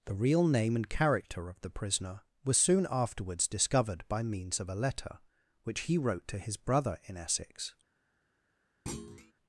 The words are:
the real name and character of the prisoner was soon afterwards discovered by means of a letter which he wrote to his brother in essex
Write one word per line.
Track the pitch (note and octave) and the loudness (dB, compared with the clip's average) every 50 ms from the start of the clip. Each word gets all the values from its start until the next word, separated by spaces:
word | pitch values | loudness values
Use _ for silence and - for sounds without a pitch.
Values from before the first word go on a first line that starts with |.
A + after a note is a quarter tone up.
| _ | _
the | - G2+ | -6 -4
real | G2 A2+ C3+ D3+ E3+ F3 | 0 2 4 6 6 6
name | E3 C#3 A#2 A2 A2+ A2+ | 6 4 4 4 2 2
and | A2+ A2 - | 0 0 -2
character | - - D#3 D3+ C3 G2 - _ - F2+ E2+ F2+ | 0 2 4 4 4 2 0 _ -10 -8 -8 -10
of | F2+ _ | -10 _
the | - F2+ | -12 -10
prisoner | - - A2 G2+ - - G2 F#2 F#2+ G2+ _ _ _ _ _ | -8 -6 -4 -2 -2 -2 -2 -6 -10 -14 _ _ _ _ _
was | C3+ B2+ | 2 2
soon | - - - F3+ G3 F#3 - | 4 6 6 6 4 4 2
afterwards | - B2+ A#2+ - - - G2 F#2 F2+ F2 - | 0 0 0 -2 -2 -8 -6 -6 -2 -2 -2
discovered | - - G2+ - - - C3 A#2+ A2 F#2 E2 - | -2 0 0 0 4 4 2 4 2 -4 -8 -4
by | _ G#2 A2 A#2 | _ -2 -2 -2
means | A2+ G#2+ F#2 F2+ F#2 - - | -2 -4 -4 -4 -4 -4 -4
of | G2 F#2 | -4 -4
a | F#2+ | -4
letter | G2+ B2 C3+ - - - - - - _ _ _ _ _ _ _ _ _ | -2 -2 -2 -4 -4 -10 -10 -14 -14 _ _ _ _ _ _ _ _ _
which | A#2 G#2+ - | -8 -6 -6
he | - - E3+ | -2 0 0
wrote | E3+ C3+ A#2+ F#2+ E2+ _ | 2 2 0 0 -2 _
to | - - | -8 -10
his | G2 - A2 G#2 | -8 -6 -8 -8
brother | - _ - B2+ D3 C#3 A#2 E2+ - _ | -6 _ 2 2 2 2 0 -4 -4 _
in | - F#2+ | -12 -12
essex | F2 E2 - - - - _ _ - - - - _ _ _ _ _ _ _ _ _ _ _ _ _ _ _ _ _ _ _ _ _ _ - - - - A2+ - - - _ _ _ _ | -10 -4 -4 -4 -4 -4 _ _ -12 -12 -12 -12 _ _ _ _ _ _ _ _ _ _ _ _ _ _ _ _ _ _ _ _ _ _ -10 -10 -8 -10 -14 -18 -20 -20 _ _ _ _